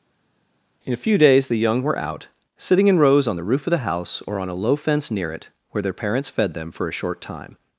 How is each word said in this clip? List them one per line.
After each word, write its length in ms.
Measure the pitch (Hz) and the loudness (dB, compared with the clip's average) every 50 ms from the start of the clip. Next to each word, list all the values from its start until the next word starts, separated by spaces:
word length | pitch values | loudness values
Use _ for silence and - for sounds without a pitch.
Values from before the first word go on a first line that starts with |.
| _ _ _ _ _ _ _ _ _ _ _ _ _ _ _ _ _ | _ _ _ _ _ _ _ _ _ _ _ _ _ _ _ _ _
In 100 | - 123 | -4 -4
a 100 | - - | -2 0
few 120 | 220 214 | 0 4
days 300 | 175 151 143 131 135 131 | 6 6 6 6 6 4
the 140 | - 120 110 | 2 0 0
young 240 | 110 110 113 127 127 | 2 0 0 0 -2
were 140 | 147 - - | -2 -4 -4
out, 280 | 76 78 78 - - _ _ _ _ _ _ _ | -4 -6 -8 -10 -14 _ _ _ _ _ _ _
sitting 300 | - - 185 180 202 202 | 0 2 2 4 4 4
in 100 | 190 170 | 4 6
rows 300 | 151 135 139 143 131 120 | 6 6 4 4 2 0
on 100 | 92 | -2
the 80 | 85 82 | -4 -2
roof 240 | 98 123 143 - | -2 -2 -2 0
of 40 | - | -2
the 120 | - - 120 | -2 -2 -2
house 380 | 95 82 87 90 - - - - | -4 -4 -4 -4 -8 -10 -10 -8
or 140 | - 104 98 | -6 -6 -4
on 80 | 92 | -4
a 60 | 92 90 | -4 -4
low 240 | 90 101 113 143 | -4 0 0 -2
fence 340 | 143 - 156 147 147 147 - | 0 0 0 0 0 -2 -2
near 180 | 110 101 90 80 80 | -4 -4 -4 -6 -8
it, 160 | - - - _ _ _ _ | -10 -14 -18 _ _ _ _
where 100 | - 107 | -6 -4
their 120 | 95 98 90 | -4 -4 -6
parents 360 | - - 104 107 131 143 - | -4 -4 -2 -2 -2 -4 -4
fed 240 | _ - 107 90 76 | _ -2 -2 -2 -4
them 180 | 80 80 82 | -8 -10 -10
for 160 | - - 95 | -6 -6 -6
a 100 | 82 - | -6 -4
short 220 | - - 90 87 _ | -6 -6 -6 -6 _
time. 380 | - - 90 76 - - 101 _ _ _ _ | -10 -12 -12 -12 -12 -16 -20 _ _ _ _